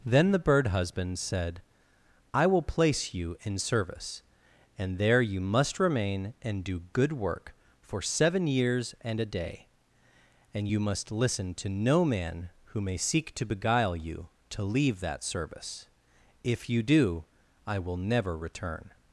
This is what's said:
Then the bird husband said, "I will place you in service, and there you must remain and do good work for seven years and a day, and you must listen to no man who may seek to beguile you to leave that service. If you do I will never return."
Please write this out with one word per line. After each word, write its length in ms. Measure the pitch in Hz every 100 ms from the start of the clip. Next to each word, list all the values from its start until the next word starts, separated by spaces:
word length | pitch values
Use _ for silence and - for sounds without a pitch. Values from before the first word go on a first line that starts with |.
Then 260 | 123 131 185
the 80 | 196
bird 280 | 160 139 131
husband 520 | 92 87 - 92 90
said, 420 | - 95 85 85 - _ _ _ _ _ _
"I 140 | 131 180
will 160 | 185
place 500 | 147 - 165 135 -
you 240 | 90 85 87
in 160 | 107 98
service, 640 | - 117 90 - - - _ _ _ _ _
and 220 | - 92 90
there 240 | 107 123
you 180 | 117 95
must 400 | 95 110 147 -
remain 540 | 185 135 101 98 98 -
and 220 | 117 98
do 180 | 92 90 87
good 200 | - 151
work 400 | 147 95 85 - - _ _
for 160 | - 104
seven 460 | - - 156 185 165
years 480 | 131 123 123 117 -
and 180 | 117 110
a 80 | 110
day, 400 | 98 82 - - _ _ _ _ _ _ _ _
and 120 | 104
you 140 | 104 104
must 320 | 104 98 -
listen 420 | 110 123 - 95
to 140 | 87 101
no 360 | 98 117 160
man 440 | 165 104 85 82 87 - -
who 140 | 113
may 160 | 98 92
seek 380 | - 160 -
to 100 | -
beguile 520 | 110 101 113 120 104 85
you 320 | 80 78 82 _ _
to 120 | -
leave 380 | 98 120 143 95
that 240 | 90 67
service. 640 | - 92 76 - - - - _ _ _ _ _
If 240 | 120 117 -
you 120 | 117
do 440 | 113 156 110 82 - _ _ _ -
I 120 | 101
will 180 | 90 90
never 400 | 98 120 95 80
return." 560 | 82 - 87 80 95 _ _